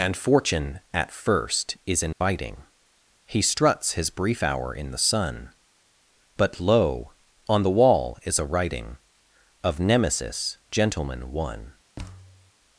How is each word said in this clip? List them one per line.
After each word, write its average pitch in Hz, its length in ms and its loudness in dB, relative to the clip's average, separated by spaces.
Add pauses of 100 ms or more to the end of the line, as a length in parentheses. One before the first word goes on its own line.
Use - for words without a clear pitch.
And 95 160 -2
fortune 85 600 0 (160)
at 85 160 -2
first - 720 -2
is - 160 0
inviting 92 640 -4 (640)
He 104 160 0
struts - 480 2
his 82 180 -4
brief 107 320 -2
hour 65 320 -2
in 69 160 -8
the 64 80 -8
sun 65 540 -2 (880)
But, - 220 0
lo! 87 540 2 (340)
on 107 140 4
the 95 100 4
wall 92 540 4
is - 140 -2
a 76 80 -2
writing 69 500 -2 (680)
Of 85 160 0
Nemesis, 90 760 0 (140)
"Gentleman, 69 600 -2
One". 58 420 -6 (1040)